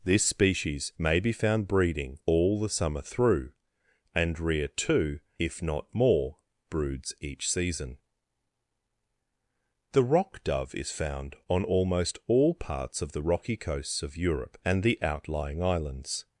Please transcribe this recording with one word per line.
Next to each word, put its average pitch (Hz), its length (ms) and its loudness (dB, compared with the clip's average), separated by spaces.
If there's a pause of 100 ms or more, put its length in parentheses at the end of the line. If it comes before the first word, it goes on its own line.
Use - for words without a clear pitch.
This 92 200 4
species 90 720 0
may 82 220 2
be 110 120 0
found 110 360 0
breeding 76 580 0
all 87 340 4
the 107 100 -2
summer 76 320 -2
through, 87 500 2 (640)
and 85 240 0
rear 80 280 0
two, 78 520 0 (180)
if - 240 -4
not 78 320 -4
more, 92 440 2 (320)
broods 69 520 -4
each 71 280 -8
season. 80 480 -4 (1900)
The 135 120 4
Rock 156 400 0
Dove 67 300 -2
is - 180 -8
found 69 440 -6 (140)
on 90 140 2
almost 90 600 0
all 139 300 4
parts - 460 -6
of 71 100 -6
the 73 100 -6
rocky 85 360 0
coasts - 440 -6
of 71 160 -8
Europe 80 460 -2
and 92 200 2
the 117 180 2
outlying 76 600 -4
islands. 76 640 -2 (140)